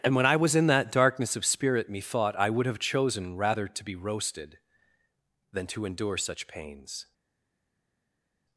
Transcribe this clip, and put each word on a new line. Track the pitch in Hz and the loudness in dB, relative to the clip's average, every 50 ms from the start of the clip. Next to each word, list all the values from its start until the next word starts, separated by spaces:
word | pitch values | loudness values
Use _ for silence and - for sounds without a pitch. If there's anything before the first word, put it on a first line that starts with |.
| - | 2
And | 127 135 | 2 4
when | 127 127 | 4 6
I | 131 147 | 4 4
was | 156 165 156 143 | 4 4 4 4
in | 160 165 | 4 6
that | 160 139 135 - - | 6 4 4 2 2
darkness | - 131 127 131 127 - 123 - - | 4 6 6 6 4 2 -4 -4 -4
of | 110 - | -2 0
spirit | - - _ - 135 127 117 107 - | -2 0 _ 0 0 2 0 -2 -2
methought | 101 98 95 - - 120 107 104 101 | -8 -10 -8 -4 -2 0 0 0 2
I | - 101 104 | 2 0 2
would | 113 120 127 | 2 0 0
have | 131 - 131 | -2 -2 -4
chosen | - - - 135 135 131 107 104 92 92 90 | -4 -2 0 0 0 0 0 -4 -6 -8 -4
rather | 92 101 104 110 110 101 | 0 0 0 0 0 -4
to | 98 _ - 101 | -6 _ -10 -10
be | 104 95 | -8 -10
roasted | 90 92 104 107 107 - - - 82 76 73 - _ _ _ _ _ _ _ _ _ _ _ _ _ _ _ _ _ _ _ | -8 -6 -6 -4 -4 -6 -6 -8 -8 -14 -14 -18 _ _ _ _ _ _ _ _ _ _ _ _ _ _ _ _ _ _ _
than | - 95 92 | -8 -8 -6
to | 92 - 107 107 | -6 -6 -6 -6
endure | 95 92 87 110 101 95 | -6 -6 -4 -4 -4 -2
such | 87 - - 82 - - | -4 -4 -6 -6 -10 -12
pains. | - - 85 78 73 71 69 67 - - - - _ _ _ _ _ _ _ _ _ _ _ _ _ _ _ _ _ _ _ _ _ _ _ _ _ _ _ _ _ _ | -14 -14 -14 -14 -14 -16 -16 -16 -14 -14 -14 -16 _ _ _ _ _ _ _ _ _ _ _ _ _ _ _ _ _ _ _ _ _ _ _ _ _ _ _ _ _ _